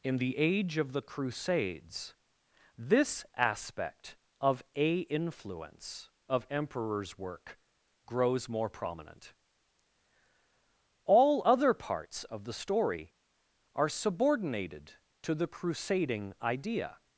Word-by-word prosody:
In 130 Hz, -1 st, 0 dB
the 125 Hz, 0 st, 0 dB
age 170 Hz, +2 st, +2 dB
of 145 Hz, -4 st, 0 dB
the 140 Hz, -, -1 dB
Crusades 130 Hz, -, -3 dB, 0.6 s
this 225 Hz, -, +3 dB
aspect -, -, -2 dB, 0.2 s
of 135 Hz, -2 st, +2 dB
a 160 Hz, +5 st, +3 dB
influence 130 Hz, -, -7 dB, 0.2 s
of 130 Hz, -3 st, 0 dB
Emperor's 115 Hz, -, -3 dB
work 95 Hz, -3 st, -11 dB, 0.5 s
grows 125 Hz, 0 st, +1 dB
more 110 Hz, -1 st, -2 dB
prominent. 85 Hz, -4 st, -10 dB, 1.7 s
All 285 Hz, +3 st, +8 dB
other 255 Hz, +2 st, +7 dB
parts -, -, -6 dB
of 110 Hz, -2 st, -11 dB
the 120 Hz, -, -7 dB
story 195 Hz, -, -1 dB, 0.6 s
are 150 Hz, +2 st, +3 dB
subordinated 150 Hz, -, 0 dB, 0.3 s
to 160 Hz, -, 0 dB
the 170 Hz, +2 st, -1 dB
crusading 155 Hz, -, -2 dB
idea. 130 Hz, -, -3 dB
135 Hz, 100 wpm, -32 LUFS, 110-170 Hz, 1.7 s, All